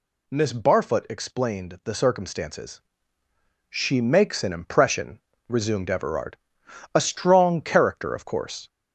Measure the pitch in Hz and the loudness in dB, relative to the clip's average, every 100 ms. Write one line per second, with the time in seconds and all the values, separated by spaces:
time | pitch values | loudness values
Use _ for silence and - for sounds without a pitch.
0 | _ _ _ 139 147 117 135 220 - 110 | _ _ _ -2 -2 0 4 4 2 -2
1 | - 113 - - 123 98 90 87 - 104 | -2 -12 -10 -4 -4 -4 -10 -12 -10 0
2 | 135 110 92 - 76 - - - _ _ | 0 0 -8 -8 -8 -10 -16 -18 _ _
3 | _ _ _ _ _ _ _ - - 127 | _ _ _ _ _ _ _ -8 -2 0
4 | 120 170 208 - 104 85 87 - 139 - | 4 4 4 -2 -6 -6 0 4 4 2
5 | 62 - _ _ _ 117 107 104 92 92 | -6 -14 _ _ _ -2 0 -2 -2 -4
6 | 71 76 - - _ _ _ - - - | -2 -4 -6 -14 _ _ _ -20 -2 0
7 | - - 180 185 180 170 - 180 113 - | 0 -2 4 6 6 0 2 4 4 0
8 | 71 - - - - - - _ _ | -8 -8 -6 -6 -6 -12 -16 _ _